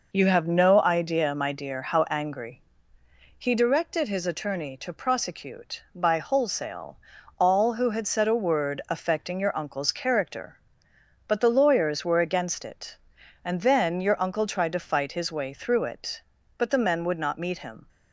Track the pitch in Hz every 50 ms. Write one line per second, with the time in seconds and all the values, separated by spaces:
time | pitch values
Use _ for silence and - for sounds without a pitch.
0 | _ _ - 196 190 190 185 175 160 165 170 175 180 185 196 208 - 175 170 170
1 | 170 160 165 160 160 143 143 143 143 143 143 139 143 135 135 131 135 - - 160
2 | 156 - 156 151 151 151 151 143 117 113 127 _ _ _ _ _ _ _ - _
3 | _ _ _ _ - - - - - 254 240 220 240 240 262 302 339 _ - 339
4 | 302 214 202 185 170 180 160 - - 202 196 180 151 139 135 - - 185 165 -
5 | - 262 254 247 - - 170 - - 139 113 98 - _ - - - _ _ 180
6 | 175 170 165 160 - - 269 277 254 202 - - 131 110 95 87 80 69 - -
7 | _ - - - - - _ _ 180 180 190 196 214 240 226 226 247 240 208 226
8 | 214 - - 220 214 214 226 233 202 170 160 151 147 143 143 139 - - 170 -
9 | - - 160 151 _ - 180 185 196 202 - 151 151 143 - 135 143 - - -
10 | - 254 254 220 175 _ - 104 - - - _ _ _ _ _ _ _ _ _
11 | _ _ _ _ _ - 214 208 - 233 233 262 285 294 277 214 160 151 147 -
12 | - 175 170 170 170 156 190 180 180 175 - - - 117 - _ - - - _
13 | _ - _ _ - - - _ _ 180 180 175 175 247 277 254 190 165 170 180
14 | 185 202 208 - 185 185 180 208 214 208 - 196 170 170 165 175 - - - 147
15 | 143 139 - 175 170 - 165 151 139 135 139 - - - 240 226 165 117 - _
16 | - - - - _ _ _ _ _ _ _ _ 240 226 - 254 233 190 170 165
17 | 170 175 180 160 156 147 151 - 170 180 180 - - 127 110 - - _ _ _
18 | _ _